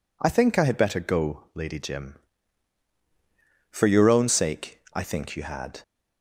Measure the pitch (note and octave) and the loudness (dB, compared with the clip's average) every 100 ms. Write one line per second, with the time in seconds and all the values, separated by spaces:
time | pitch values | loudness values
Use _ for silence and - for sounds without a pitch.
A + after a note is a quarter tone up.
0 | _ _ D#3+ - A#3+ - D3 A#2 G#2 F#2+ | _ _ 0 2 2 2 0 2 0 0
1 | F2 F2 D#2 D2 _ E2 D#2+ D2+ - C#2 | -2 -2 -2 -6 _ -10 -10 -10 -10 -10
2 | C#2 C#2+ _ _ _ _ _ _ _ _ | -12 -18 _ _ _ _ _ _ _ _
3 | _ _ _ _ _ _ _ - G#2+ G2+ | _ _ _ _ _ _ _ 0 4 6
4 | G#2+ A#2+ A#2+ - E2 D2 - _ _ E2+ | 6 6 2 0 -2 -4 -12 _ _ -10
5 | F2 D#2+ C#2 - D2 C#2+ C2 - _ _ | -8 -8 -8 -12 -10 -10 -12 -14 _ _
6 | _ _ | _ _